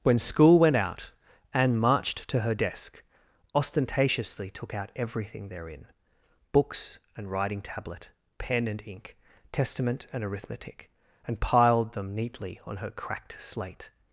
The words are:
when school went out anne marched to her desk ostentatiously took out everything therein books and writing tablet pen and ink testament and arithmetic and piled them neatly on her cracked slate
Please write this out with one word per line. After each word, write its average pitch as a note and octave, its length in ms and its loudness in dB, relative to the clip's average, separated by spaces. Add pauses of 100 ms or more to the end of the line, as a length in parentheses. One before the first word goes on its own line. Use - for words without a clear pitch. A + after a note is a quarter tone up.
when B2 140 6
school D#3 400 8
went D#3+ 180 6
out F#2 360 -2 (420)
anne B2+ 240 4
marched A#2+ 520 2
to B2+ 100 0
her A2+ 160 0
desk - 500 -6 (500)
ostentatiously C3+ 960 0
took - 240 -12
out G2+ 220 -8
everything G#2+ 540 -8
therein E2 380 -12 (680)
books - 480 0 (160)
and G2+ 120 -10
writing G2+ 320 -2
tablet - 520 -12 (260)
pen A#2+ 300 -2
and G#2 180 -6
ink - 300 -18 (340)
testament B2+ 600 -2
and A#2+ 100 -6
arithmetic - 680 -10 (380)
and A2+ 140 -4
piled A#2+ 540 4
them G2 200 -6
neatly G#2+ 500 -6
on G#2 120 -8
her G2 140 -8
cracked - 500 -10
slate - 500 -10 (220)